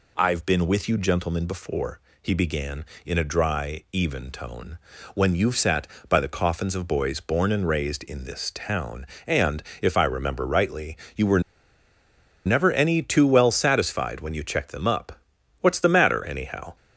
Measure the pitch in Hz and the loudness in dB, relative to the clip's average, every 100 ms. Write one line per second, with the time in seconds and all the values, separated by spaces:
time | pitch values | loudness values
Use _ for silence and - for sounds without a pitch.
0 | _ - 90 87 - 90 85 101 - 113 | _ 0 0 0 0 2 2 0 0 0
1 | 95 87 85 85 85 92 - 78 64 - | 2 0 0 -4 -4 -6 -6 -4 -4 -8
2 | _ _ - 90 85 78 71 71 76 - | _ _ -4 0 0 -2 -6 -8 -10 -14
3 | 76 85 76 80 80 76 71 78 _ 95 | -4 -2 0 2 2 0 -4 -8 _ -2
4 | 85 67 64 - 58 58 58 82 _ - | -2 -2 -10 -10 -12 -12 -14 -16 _ -20
5 | - - 98 87 113 123 98 73 - - | -10 0 2 4 2 2 0 0 -4 -20
6 | - 82 69 - 87 85 98 92 87 73 | 0 0 0 -2 -2 0 -4 -4 -2 -2
7 | 67 67 - 80 98 104 87 78 73 73 | 0 -4 -2 0 2 0 0 0 -2 -6
8 | - 71 64 - - - - 104 60 58 | -8 -10 -10 -10 -10 -10 -6 -4 -4 -10
9 | 64 - - 139 82 76 - - 98 87 | -16 -16 -2 0 2 0 -10 -2 0 2
10 | 76 65 67 64 65 80 101 78 78 80 | 2 0 -2 -2 0 0 0 -4 -10 -14
11 | - - 104 95 - _ _ _ _ _ | -12 0 4 4 2 _ _ _ _ _
12 | _ _ _ _ 95 127 180 131 156 165 | _ _ _ _ 0 4 4 4 2 2
13 | 139 - 143 131 123 - 143 131 - - | 2 4 8 8 6 4 2 2 0 -4
14 | 60 57 78 78 78 - - - 95 104 | -6 -6 -6 -6 -4 -4 -4 -2 -2 -2
15 | - - _ _ _ _ 185 - 170 185 | -6 -20 _ _ _ _ 0 4 4 4
16 | 117 58 - 67 - - - - _ | 4 2 -4 -8 -8 -10 -12 -18 _